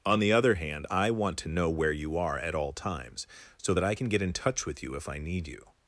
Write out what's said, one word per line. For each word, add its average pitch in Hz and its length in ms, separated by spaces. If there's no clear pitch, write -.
"On 104 140
the 104 140
other 117 240
hand, 76 320
I 98 220
want 104 280
to - 100
know 85 200
where 80 240
you 76 240
are 80 220
at 80 160
all 73 180
times, 65 540
so - 180
that 87 120
I 101 100
can 120 160
get 101 160
in 87 100
touch - 320
with - 160
you 64 140
if 71 120
I 73 120
need 82 280
you. - 260